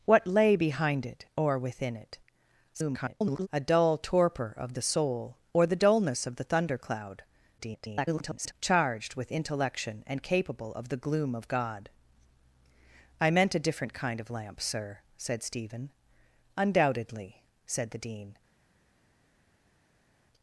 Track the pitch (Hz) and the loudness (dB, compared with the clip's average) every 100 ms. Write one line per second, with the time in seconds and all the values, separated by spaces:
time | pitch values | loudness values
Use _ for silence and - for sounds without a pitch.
0 | - 214 - 196 214 196 160 135 156 143 | 6 4 6 4 6 6 2 2 0 0
1 | 123 - - - 151 135 127 - 127 110 | -4 -12 -10 -2 0 0 -4 -4 -6 -6
2 | - - _ _ _ _ _ - 156 127 | -14 -20 _ _ _ _ _ -6 -4 -2
3 | 127 - 208 139 185 147 135 165 165 156 | -6 -2 -2 -2 -2 -4 4 6 6 2
4 | - 180 175 170 110 120 123 127 - 170 | 2 4 4 2 -6 -6 -8 -4 -2 0
5 | 147 120 113 - _ 170 170 180 202 220 | 0 -2 -6 -14 _ 4 4 6 6 6
6 | 180 123 127 123 135 165 170 127 - 110 | 2 0 -6 -6 0 0 0 -4 -4 -6
7 | 104 98 - _ _ _ 113 208 220 208 | -6 -14 -20 _ _ _ -12 -10 -8 -4
8 | 139 156 - - - - - 180 143 110 | -2 -4 -6 -8 -10 -8 2 2 2 -2
9 | - - 120 156 151 143 131 - - 107 | -8 -8 -4 -4 -2 0 -2 -2 -8 -8
10 | - 135 - 185 185 120 113 - 120 131 | -8 -8 0 0 0 -8 -10 -10 -6 -6
11 | 147 156 143 117 113 127 120 104 101 _ | -2 0 0 -4 -4 -4 -2 -8 -16 _
12 | _ _ _ _ _ _ _ _ _ - | _ _ _ _ _ _ _ _ _ -20
13 | _ _ 160 175 190 170 151 - 117 - | _ _ 4 4 4 2 -2 -4 -8 -4
14 | 131 113 110 117 104 92 - 113 104 101 | -6 -6 -6 -8 -10 -8 -6 -6 -8 -14
15 | _ _ - 117 - 123 110 117 139 _ | _ _ -6 -6 -6 -8 -8 -10 -12 _
16 | _ _ _ _ _ - 202 185 147 120 | _ _ _ _ _ -2 2 6 4 2
17 | 110 110 95 - _ _ - - 113 110 | -6 -10 -12 -18 _ _ -8 -6 -4 -8
18 | 113 107 101 107 _ _ _ _ _ _ | -10 -10 -14 -18 _ _ _ _ _ _
19 | _ _ _ _ _ _ _ _ _ _ | _ _ _ _ _ _ _ _ _ _
20 | _ _ _ _ | _ _ _ _